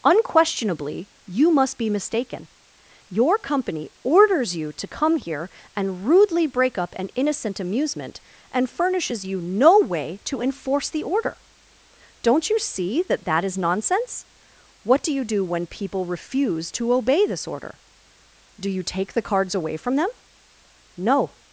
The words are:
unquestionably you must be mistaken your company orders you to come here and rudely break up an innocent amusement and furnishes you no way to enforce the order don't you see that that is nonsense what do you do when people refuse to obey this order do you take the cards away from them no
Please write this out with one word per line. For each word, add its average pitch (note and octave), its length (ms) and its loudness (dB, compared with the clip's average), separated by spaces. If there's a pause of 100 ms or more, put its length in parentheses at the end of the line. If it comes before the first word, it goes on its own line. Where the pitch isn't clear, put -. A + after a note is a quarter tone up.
unquestionably G#3 1040 2 (160)
you A#3+ 260 2
must C4+ 260 2
be A3 120 -2
mistaken G#3 580 -4 (600)
your C4 280 2
company A3+ 540 -4 (120)
orders D#4 520 4
you D#3 160 -4
to - 160 -10
come D#4+ 300 0
here E3+ 320 -6 (260)
and F#3+ 300 -4
rudely E4+ 420 4
break B3+ 300 0
up F3 200 -4
an F3+ 120 -6
innocent G3+ 500 -2
amusement F#3 600 -4 (320)
and B3+ 180 -2
furnishes E4+ 560 -2
you F#3+ 160 -4
no A3+ 380 6
way F3+ 480 0
to A#3+ 160 -6
enforce C4+ 480 -2
the D4+ 140 -4
order G#4 360 -2 (840)
don't C4+ 260 4
you A4 120 2
see G#3 480 -2
that - 160 0
that E3 180 2
is F#3+ 160 -4
nonsense G#3+ 640 -2 (600)
what B3 180 4
do D4+ 100 -2
you C4+ 120 -2
do G#3 180 0
when F3 240 -2
people F#3+ 380 -6
refuse F3 680 -2
to A#3 200 0
obey C4 340 2
this F#3+ 180 -4
order - 340 -10 (840)
do G3 100 -4
you F#3 120 -2
take F#3+ 320 -4
the A3+ 80 0
cards F#3+ 300 0
away D#3 220 -2
from B3+ 220 -2
them E4+ 140 0 (840)
no G#3+ 360 0 (200)